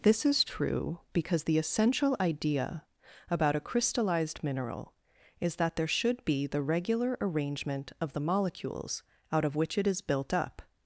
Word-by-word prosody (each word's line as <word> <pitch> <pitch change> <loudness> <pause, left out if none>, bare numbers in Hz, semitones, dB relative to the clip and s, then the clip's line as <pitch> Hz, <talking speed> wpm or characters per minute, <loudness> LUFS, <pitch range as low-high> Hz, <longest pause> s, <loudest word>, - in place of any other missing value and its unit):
This 220 +6 +6
is 285 0 +7
true 170 - -2
because 170 -1 +1
the 160 -1 +3
essential 240 - +3
idea 155 -3 -1 0.4
about 155 -4 +3
a - - +1
crystallized 180 -7 +1
mineral 130 -5 -4 0.5
is 170 -2 -1
that 165 -1 +1
there 160 -1 0
should 240 +9 +1
be 140 -2 +1
the 145 +1 -1
regular 225 - 0
arrangement 145 -5 -2
of 160 -5 -3
the - - -3
molecules 180 +4 -2 0.3
out 155 -1 +3
of 150 -1 -1
which 160 +3 0
it 200 - +2
is 195 -1 +2
built 135 -6 -2
up. - - -1
165 Hz, 160 wpm, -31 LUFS, 150-200 Hz, 0.5 s, is